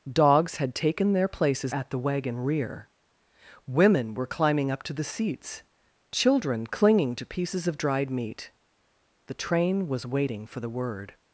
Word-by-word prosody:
Dogs 150 Hz, +3 st, +5 dB
had 135 Hz, -4 st, -3 dB
taken 180 Hz, +8 st, +1 dB
their 190 Hz, 0 st, +3 dB
places 140 Hz, -7 st, -1 dB
at 135 Hz, -1 st, -5 dB
the 130 Hz, -, -3 dB
wagon 135 Hz, -2 st, -2 dB
rear, 140 Hz, -1 st, -3 dB, 0.8 s
women 130 Hz, -, +4 dB
were 130 Hz, -, -3 dB
climbing 150 Hz, -1 st, +1 dB
up 135 Hz, -, -5 dB
to 155 Hz, -, -6 dB
the 155 Hz, +1 st, -4 dB
seats, 220 Hz, +6 st, -5 dB, 0.5 s
children 240 Hz, -, +2 dB
clinging 200 Hz, -, +4 dB
to -, -, -8 dB
pieces 180 Hz, 0 st, -4 dB
of 170 Hz, -4 st, -1 dB
dried 140 Hz, -2 st, 0 dB
meat. 120 Hz, -4 st, -6 dB, 0.8 s
The -, -, -9 dB
train 180 Hz, +2 st, 0 dB
was 130 Hz, -1 st, -4 dB
waiting 125 Hz, -5 st, -2 dB
for 125 Hz, -, -10 dB
the 115 Hz, -1 st, -6 dB
word. 115 Hz, -5 st, -7 dB
140 Hz, 160 wpm, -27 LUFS, 125-170 Hz, 0.8 s, Dogs